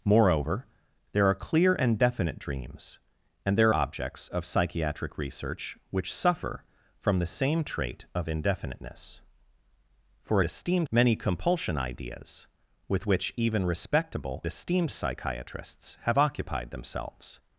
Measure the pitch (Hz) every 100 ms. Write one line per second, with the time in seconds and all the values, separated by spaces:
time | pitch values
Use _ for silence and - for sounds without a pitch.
0 | 101 110 101 80 71 101 - _ _ _
1 | _ 104 98 98 - 160 185 185 123 110
2 | 123 - 85 - - 67 62 65 - -
3 | _ _ _ _ 101 101 113 80 71 -
4 | 65 - - 90 - - 87 85 78 -
5 | 76 - 69 - 69 76 - - _ 95
6 | - - 175 175 58 - _ _ _ _
7 | - 92 85 - 135 160 151 - 64 -
8 | - 90 82 78 98 90 69 - 60 -
9 | - - - _ _ _ _ _ _ _
10 | _ _ - 104 87 - - 180 165 117
11 | 123 113 - 87 170 180 - 76 64 -
12 | 60 57 - - - _ _ _ _ 95
13 | 104 95 - - 117 107 90 85 - 151
14 | 160 - 67 65 - - - 180 165 -
15 | 67 64 - 60 60 - - - - -
16 | - 120 147 - - 65 58 64 - -
17 | 55 _ - - _